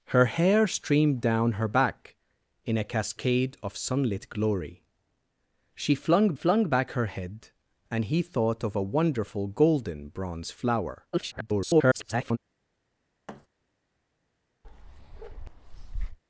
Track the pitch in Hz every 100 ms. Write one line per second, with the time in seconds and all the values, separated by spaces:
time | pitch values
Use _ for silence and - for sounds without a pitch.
0 | - 127 120 - 175 208 214 - - 147
1 | 151 131 117 113 117 101 107 123 131 -
2 | - _ _ _ _ _ - 113 104 113
3 | 104 - 127 123 131 - 101 - - 131
4 | 131 95 - 101 107 98 76 - _ _
5 | _ _ _ _ _ _ _ - - 139
6 | - 180 214 143 165 220 190 131 127 127
7 | 110 - 90 107 - _ _ _ _ 113
8 | 104 160 - 127 113 113 110 101 98 131
9 | 165 123 101 104 101 101 156 151 107 76
10 | 73 - 92 85 85 - 120 117 82 -
11 | _ - - - 110 208 - 160 131 -
12 | - - - 117 _ _ _ _ _ _
13 | _ _ - - _ _ _ _ _ _
14 | _ _ _ _ _ _ - - - -
15 | - - - - - - - - - -
16 | - -